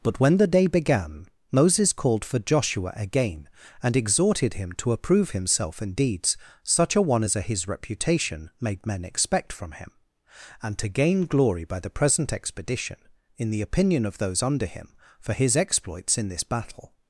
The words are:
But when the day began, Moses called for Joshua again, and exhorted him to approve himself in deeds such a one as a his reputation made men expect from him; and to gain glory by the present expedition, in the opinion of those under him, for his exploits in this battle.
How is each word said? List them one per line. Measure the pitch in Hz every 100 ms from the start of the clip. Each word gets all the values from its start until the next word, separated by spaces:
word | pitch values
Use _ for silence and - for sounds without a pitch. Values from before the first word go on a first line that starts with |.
But | 113 -
when | 135 190
the | 202
day | 185
began, | 185 180 160 120 78 76 - _ _
Moses | 131 170 180 202
called | - 135 110
for | - 127
Joshua | - 151 - 104 90 -
again, | 98 135 120 78 71 - - -
and | 123 127
exhorted | 110 - 196 202 117
him | - 90
to | 87 120
approve | 113 - 196 190
himself | 98 92 - 87 -
in | 104
deeds | 92 139 90 - - - -
such | - - 170 208
a |
one | 180 117
as | 107
a | 107
his | 92 104 92
reputation | 95 - 107 - 165 - 78 78 _
made | 117 98 110
men | 98 90
expect | - - 190 -
from | - 80
him; | - - _ _ _ _ - - -
and | 110 104
to | 107
gain | 113 151 190
glory | 175 139 127 85
by | 82 92
the | 98
present | - 143 - 143
expedition, | 107 - - 82 123 - - _ _ _ -
in | 113
the | 107
opinion | 101 - 190 160
of | 107 -
those | 98 92
under | 123 143 98
him, | - - _ - _
for | -
his | 110 131 139
exploits | 185 - - 85 - -
in | 101
this | 87
battle. | - 120 - - - _